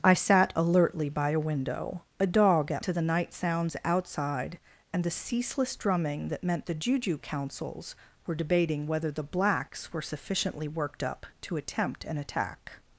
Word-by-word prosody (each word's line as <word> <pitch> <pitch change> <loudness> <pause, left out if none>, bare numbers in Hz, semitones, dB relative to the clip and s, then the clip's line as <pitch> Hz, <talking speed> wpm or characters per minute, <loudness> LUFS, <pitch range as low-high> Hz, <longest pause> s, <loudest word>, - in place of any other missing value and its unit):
I 185 - +10
sat 190 0 +7
alertly 165 -2 +4
by 145 0 0
a 160 - +2
window, 155 +3 -3 0.2
a 195 - +5
dog 180 -6 +5
at - - -3
to 195 -5 -1
the 170 -1 -1
night 165 +1 0
sounds 170 -1 -1
outside 165 -4 -1 0.3
and 175 0 +1
the 170 - 0
ceaseless 245 - 0
drumming 170 -7 0
that - - -5
meant 175 -1 -1
the 170 - -2
juju 195 - 0
councils 140 -1 -6 0.3
were 165 - -2
debating 160 -2 +1
whether 155 0 -1
the 150 +1 -5
blacks 185 +7 0
were 160 -2 -4
sufficiently 155 0 -2
worked 150 -2 -4
up - - -4 0.2
to - - -5
attempt - - -3
an 160 - -5
attack. 145 - -5
165 Hz, 165 wpm, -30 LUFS, 150-180 Hz, 0.3 s, I